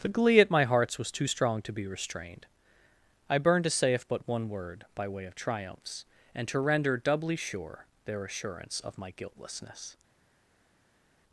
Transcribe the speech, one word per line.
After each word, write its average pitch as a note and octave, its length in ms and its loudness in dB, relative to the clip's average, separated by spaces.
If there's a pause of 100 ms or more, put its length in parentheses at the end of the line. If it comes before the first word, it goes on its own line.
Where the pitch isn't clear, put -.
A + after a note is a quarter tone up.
The - 80 -2
glee A#3 300 8
at G3 100 8
my D#3 140 6
hearts A#2+ 340 4
was A#2+ 140 -6
too C#3+ 160 -2
strong A#2 380 0
to A2+ 100 -8
be G2+ 120 -6
restrained. F2 600 -10 (840)
I C#3+ 80 2
burned E3+ 280 4
to E3 40 2
say C3+ 240 2
if A#2+ 140 -2
but - 200 -2
one A2+ 200 -2
word, F#2+ 380 -8 (100)
by G2+ 140 -4
way G2 160 -8
of F2+ 100 -14
triumphs, - 720 -8 (280)
and B2 140 -6
to - 120 -2
render C#3+ 360 2
doubly D#3 400 0
sure - 500 -10 (200)
their G2+ 180 -6
assurance F2 560 -8
of - 180 -10
my F#2+ 140 -10
guiltlessness. - 840 -14 (1400)